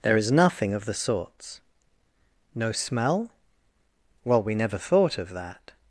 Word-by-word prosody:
"There 110 0 +4
is 110 +2 0
nothing 145 - +4
of 105 0 -5
the - - -4
sorts." - - -5 0.9
"No 115 -1 -2
smell?" 155 - -1 0.9
"Well, 120 -2 +3
we 110 0 -4
never 110 -2 -2
thought 180 - +3
of 90 - -7
that." 90 0 -13
115 Hz, 140 wpm, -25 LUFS, 105-150 Hz, 0.9 s, There